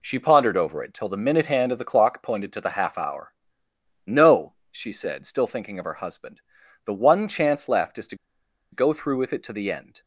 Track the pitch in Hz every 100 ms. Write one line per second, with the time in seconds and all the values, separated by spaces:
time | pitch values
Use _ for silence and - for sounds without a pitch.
0 | - 131 156 151 120 92 80 73 62 -
1 | 104 98 120 160 151 135 123 120 117 123
2 | 110 - - 107 98 104 85 101 87 -
3 | 73 71 - _ _ _ _ _ _ _
4 | - 127 160 113 76 _ _ - 117 -
5 | 95 69 - - 120 123 104 95 80 78
6 | 90 - - - _ _ _ _ - 101
7 | 131 180 208 - 151 143 - 110 85 -
8 | - 110 _ _ _ _ _ - 135 151
9 | 147 131 131 131 - 107 98 76 - -